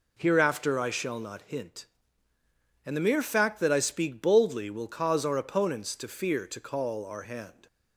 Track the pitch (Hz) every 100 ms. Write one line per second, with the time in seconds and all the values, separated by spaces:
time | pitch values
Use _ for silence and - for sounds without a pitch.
0 | _ _ 170 165 151 139 147 131 123 117
1 | 131 117 107 101 - 147 90 - - _
2 | _ _ _ _ _ _ _ _ - 147
3 | 180 294 262 214 214 214 160 143 135 -
4 | 160 117 175 214 214 120 104 107 117 -
5 | 165 160 147 139 127 196 196 123 98 -
6 | 120 - 190 139 92 - - 139 123 110
7 | 98 104 104 120 98 _ _ _ _